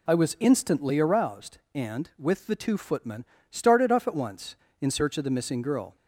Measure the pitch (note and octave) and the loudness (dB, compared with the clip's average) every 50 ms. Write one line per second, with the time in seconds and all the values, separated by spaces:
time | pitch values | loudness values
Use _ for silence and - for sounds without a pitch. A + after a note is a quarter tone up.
0 | _ - E3 E3+ E3 D3+ - _ A3+ A#3 C4 - - - F3 C3+ C#3+ C3+ C#3 D3 | _ 2 2 2 2 0 0 _ 4 4 4 4 4 0 -2 0 0 0 2 2
1 | D#3 D#3 F#3+ A#3 G3+ B2 G2+ G2+ - - - - _ _ _ D3 B2 G#2+ A2 B2 | 2 2 2 0 0 -2 -6 -12 -18 -20 -20 -20 _ _ _ -6 -6 -4 -6 -6
2 | E3+ - _ - C3+ D3+ F#3+ - - - G#3+ - - - G#3+ F#3+ - - D#3 C3+ | -8 -8 _ -6 -2 -2 -2 -2 -2 -8 -8 -4 -2 -4 -4 -4 -2 -4 -6 -6
3 | _ A#2 G#2+ A2+ B2 _ _ _ _ _ - - - A#3+ A#3 A#3+ C4 A#3 A#3+ A#3+ | _ -10 -12 -12 -14 _ _ _ _ _ -16 2 4 6 6 6 6 2 2 0
4 | - B3 F3+ D3+ B2+ G#2+ G2 - - - - _ _ _ _ _ C#3+ C3+ - - | 0 -2 -4 -4 -6 -6 -8 -12 -16 -18 -18 _ _ _ _ _ -4 -2 0 0
5 | D3 C#3+ - D#3+ C#3 C3+ C3 B2+ A#2+ - C3+ A#2+ A#2+ C#3+ D3 B2 F#2+ F#2+ _ _ | -2 -2 -2 -4 -2 -2 -2 -2 -2 -4 -6 -4 -4 -4 -4 -6 -6 -10 _ _
6 | _ | _